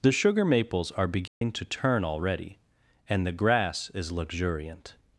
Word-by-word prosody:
The 135 - +8
sugar 205 +9 +4
maples 115 - +2
are 95 -1 0
beginning 95 +6 -3
to - - -6
turn 125 -8 +1
already, 95 +6 -3 0.5
and 95 -3 +1
the 90 - -2
grass 105 -2 +2
is 90 -4 -6
luxuriant. 85 -1 -5
95 Hz, 150 wpm, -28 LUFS, 85-115 Hz, 0.5 s, The